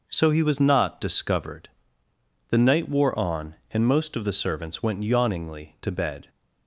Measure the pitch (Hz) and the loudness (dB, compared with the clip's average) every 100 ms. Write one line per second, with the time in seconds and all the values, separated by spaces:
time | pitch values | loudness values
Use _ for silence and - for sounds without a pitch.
0 | _ - 160 156 151 139 143 135 92 - | _ 0 2 4 2 4 4 4 2 -2
1 | 95 - - 90 78 76 - _ _ _ | -4 -2 0 -2 -2 -14 -18 _ _ _
2 | _ _ _ _ _ 117 123 143 139 143 | _ _ _ _ _ 4 4 4 0 0
3 | 139 - 92 80 78 - _ 113 117 147 | 2 0 -2 -2 -6 -14 _ 0 2 2
4 | 151 117 104 92 92 80 82 - 113 101 | -2 -4 -4 -2 -4 -4 -6 -4 -4 -2
5 | 107 120 123 90 82 78 78 _ - 90 | 0 0 0 -2 -6 -10 -16 _ -6 -2
6 | 82 71 - _ _ _ | -4 -6 -16 _ _ _